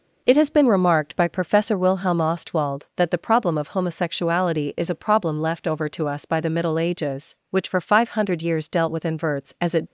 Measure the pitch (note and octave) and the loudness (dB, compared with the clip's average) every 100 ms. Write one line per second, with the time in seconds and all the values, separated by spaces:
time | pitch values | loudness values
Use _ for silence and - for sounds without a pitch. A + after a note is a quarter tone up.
0 | _ _ - C#4 D4 D4+ C4+ F#3+ F3+ D#3+ | _ _ 2 4 4 4 4 4 4 2
1 | D3+ - F3 - F3 G#3 - G3 F#3 F#3+ | 0 -2 -2 -2 0 0 2 0 2 2
2 | F#3+ E3+ D#3+ E3 - E3 C#3+ C#3 - - | 0 0 0 -2 -4 -2 -2 -6 -10 -4
3 | F3 F3 - A#3 F#3 D#3 D3 G3 F3+ - | -2 -2 2 2 2 -2 -2 -2 -2 -2
4 | E3+ - E3+ E3+ F3+ D#3+ C#3+ - E3 E3 | -4 -2 0 2 0 0 -2 -4 -4 -4
5 | - G#3+ E3+ D3+ D#3+ E3 - D#3 D3+ - | 0 0 0 -2 -2 -2 -4 -4 -4 -2
6 | D3+ C#3+ - D#3+ E3 E3 E3 D#3+ E3+ F3 | -4 -4 -4 -2 0 -2 0 0 -2 -2
7 | D3 C3+ - - _ F#3+ - F#3 - G#3 | -4 -6 -10 -20 _ -4 -2 -4 2 2
8 | A#3 G#3+ G3+ E3+ E3 D#3+ D#3 E3+ E3 D#3+ | 2 -2 -2 -2 -2 -2 -2 0 0 -2
9 | E3 D#3+ D#3+ C#3+ - - E3+ E3 D#3+ | -4 -2 -2 -4 -6 -4 0 0 0